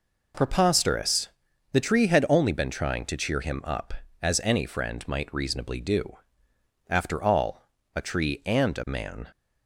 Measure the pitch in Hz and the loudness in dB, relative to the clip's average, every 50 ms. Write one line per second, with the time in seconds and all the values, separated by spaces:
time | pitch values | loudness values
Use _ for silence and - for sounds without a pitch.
0 | _ _ _ _ _ _ - - 139 - - - 185 180 165 - - 92 65 55 | _ _ _ _ _ _ 0 0 0 2 4 4 4 6 6 4 4 2 0 0
1 | 53 - - - - - _ _ _ _ _ _ _ _ - 135 - - 220 233 | 0 0 -2 -2 -2 -6 _ _ _ _ _ _ _ _ 0 0 2 4 4 4
2 | 233 180 175 151 127 - 143 170 156 110 76 - 71 65 - - 82 71 62 58 | 4 6 4 4 6 6 4 4 4 2 0 0 -2 -4 -2 -2 -2 -2 -2 -4
3 | 58 - 78 73 - - 76 69 - 78 67 67 - 80 69 - - _ - - | -4 -6 -6 -6 -4 -2 -2 -2 -2 -2 -6 -4 -4 -4 -6 -6 -4 _ -8 -8
4 | - - - _ - 85 87 - - 110 120 101 67 - - - 62 57 58 57 | -8 -14 -12 _ -2 0 0 0 0 0 0 0 0 -4 -6 -6 -4 -4 -6 -8
5 | - - 69 69 73 - - 71 69 65 - 65 62 - 64 64 62 - 104 95 | -6 -4 -4 -4 -4 -4 -4 -4 -2 -2 -4 -6 -4 -6 -8 -6 -2 0 0 0
6 | - - - - _ _ _ _ _ _ _ _ _ _ _ _ _ - 87 90 | -2 -4 -12 -18 _ _ _ _ _ _ _ _ _ _ _ _ _ -2 -2 -2
7 | - - 85 71 - 104 104 78 60 55 - - _ _ _ _ _ _ _ - | -2 -2 -6 0 2 2 4 4 2 0 -6 -12 _ _ _ _ _ _ _ -8
8 | - - - 90 80 73 69 - _ - 110 131 139 104 73 - 62 - 67 60 | -8 -4 -2 0 0 0 -2 -2 _ -2 0 2 0 0 -2 -4 -6 -6 -6 -6
9 | 52 50 - - 58 - _ _ _ _ _ _ _ | -6 -8 -10 -12 -14 -14 _ _ _ _ _ _ _